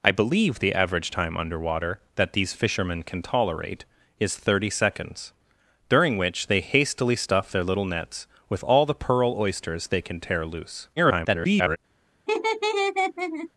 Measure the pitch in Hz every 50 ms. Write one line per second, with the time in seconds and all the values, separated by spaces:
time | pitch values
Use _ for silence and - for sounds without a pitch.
0 | - 101 95 104 107 117 165 214 226 175 113 - - 95 - 95 95 87 92 85
1 | 82 - - - 87 82 85 87 85 82 85 80 82 82 80 82 85 85 90 -
2 | _ _ _ - 98 90 - 104 95 - - - - 107 - - 95 90 85 85
3 | 80 - - 90 - - - 123 113 92 80 82 - - - - - _ _ _
4 | _ _ _ _ 107 95 - - - - 101 98 104 101 - - 110 101 - -
5 | 82 - - - - - _ _ _ _ _ _ _ _ _ _ _ _ 123 143
6 | 175 156 113 98 90 90 - - - - 104 95 - - - 139 143 - - -
7 | 127 120 120 113 - - 95 95 - - - 95 87 90 92 101 101 92 87 82
8 | - - - - - _ _ _ _ _ 104 98 - - 127 139 151 143 143 _
9 | - - 127 123 123 120 123 104 104 98 92 - - 87 82 82 - - - 90
10 | - - 87 85 - - 92 85 80 80 82 82 76 - - - - _ _ 160
11 | 175 147 - 85 82 - 101 85 85 180 208 208 90 - 160 - _ _ _ _
12 | _ _ _ _ _ - 427 440 427 440 440 440 415 427 427 415 392 392 381 392
13 | 381 381 - 349 359 349 320 302 330 330 _